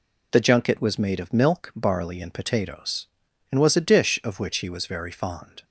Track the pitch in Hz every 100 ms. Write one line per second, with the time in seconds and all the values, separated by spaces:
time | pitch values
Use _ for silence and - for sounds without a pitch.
0 | _ _ _ 127 110 123 - 113 110 -
1 | 98 95 90 113 139 175 - 113 113 90
2 | 87 90 87 - - 117 92 82 - -
3 | - _ _ _ _ 135 151 180 165 208
4 | - - 113 95 92 - 92 87 - 85
5 | 87 - 95 85 87 - _